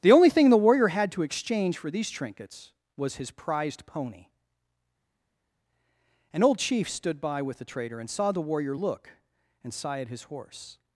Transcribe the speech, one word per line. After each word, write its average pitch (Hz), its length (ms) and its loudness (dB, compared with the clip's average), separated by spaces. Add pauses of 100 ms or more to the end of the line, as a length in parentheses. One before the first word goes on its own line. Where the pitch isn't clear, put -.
The 180 100 8
only 330 200 10
thing 294 180 6
the 240 80 8
warrior 226 300 4
had 190 240 -2
to 185 100 -6
exchange 185 560 -4
for 156 140 -8
these 208 180 -6
trinkets, - 640 -12 (240)
was 139 180 -4
his 127 160 -10
prized 151 540 -6
pony. 110 420 -12 (2000)
An 170 100 0
old 262 160 4
chief 233 300 -2
stood 160 300 -6
by 143 220 -6
with 135 180 -6
the 127 60 -12
trader 117 340 -10
and 113 100 -12
saw 202 220 -2
the 185 100 -2
warrior 151 340 -4
look 165 380 -6 (540)
and 120 80 -12
sigh 139 280 -8
at 123 80 -10
his 120 160 -14
horse. - 540 -16 (160)